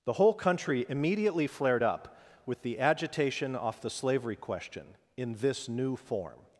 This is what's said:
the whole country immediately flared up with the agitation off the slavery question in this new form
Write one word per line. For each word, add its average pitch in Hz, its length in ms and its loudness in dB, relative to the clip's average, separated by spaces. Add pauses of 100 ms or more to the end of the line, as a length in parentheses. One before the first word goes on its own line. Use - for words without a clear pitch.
the 120 80 0
whole 208 200 6
country 165 560 0
immediately 165 560 2
flared 127 400 2
up - 380 0 (260)
with 123 160 -4
the 117 160 -4
agitation 143 800 0
off 110 260 -4
the 156 80 -4
slavery 123 460 -2
question - 600 -8 (200)
in 117 200 -6
this 123 340 -2
new 127 260 -2
form 82 500 -6 (140)